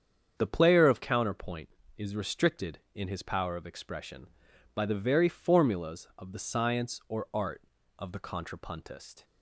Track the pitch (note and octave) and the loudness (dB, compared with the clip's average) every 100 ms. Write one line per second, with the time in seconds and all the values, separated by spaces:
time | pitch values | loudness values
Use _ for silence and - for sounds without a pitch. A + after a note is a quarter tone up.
0 | _ _ _ _ G#2+ - E3 F3 D3+ A#2 | _ _ _ _ -4 4 6 8 8 6
1 | - A#2+ A2 F#2 - E2 D2 _ - - | 0 0 0 -4 -8 -10 -12 _ -20 -8
2 | G#2 G#2 G2 - E3+ - E2+ D#2 _ G2+ | -6 -4 -6 2 2 2 -8 -8 _ -8
3 | F#2+ F#2+ - G2 F2+ F2 E2+ - - D#2 | -6 -6 -4 -2 -2 -4 -10 -14 -10 -10
4 | - C2+ B1+ _ _ _ _ - G#2 G#2 | -10 -16 -18 _ _ _ _ -4 -2 0
5 | A2 D3 F3 - - F3 C#3 F#2 D#2+ E2+ | 2 4 2 0 4 6 6 2 -4 -10
6 | - - F#2+ G2 - A#2 A#2 A#2+ A#2+ - | -16 -16 -12 -10 -6 -2 0 -2 -4 -10
7 | _ A2 - G#2+ F#2 - _ _ _ _ | _ -6 -4 -4 -4 -6 _ _ _ _
8 | F#2+ F#2 - F2+ F2 F2 - E2 - C#2 | -10 -10 -8 -8 -8 -12 -10 -12 -12 -16
9 | - - _ _ | -16 -20 _ _